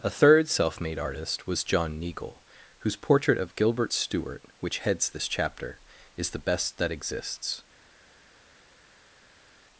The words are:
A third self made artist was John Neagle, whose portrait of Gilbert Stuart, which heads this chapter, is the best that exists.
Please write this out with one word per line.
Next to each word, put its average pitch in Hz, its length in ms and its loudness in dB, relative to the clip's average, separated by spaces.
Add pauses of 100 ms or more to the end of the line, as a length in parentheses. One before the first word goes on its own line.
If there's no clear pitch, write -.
A 104 60 0
third 156 400 8
self - 320 0
made 80 160 -4
artist 76 480 -6
was 90 180 -2
John 80 360 0
Neagle, - 420 -8 (380)
whose - 160 -2
portrait 135 420 4
of - 180 -6
Gilbert 113 380 0
Stuart, - 540 -4 (160)
which - 180 -4
heads - 300 0
this - 180 -8
chapter, - 540 -4 (340)
is 87 140 -4
the - 100 -6
best - 380 -2
that 85 140 0
exists. - 720 -8 (2250)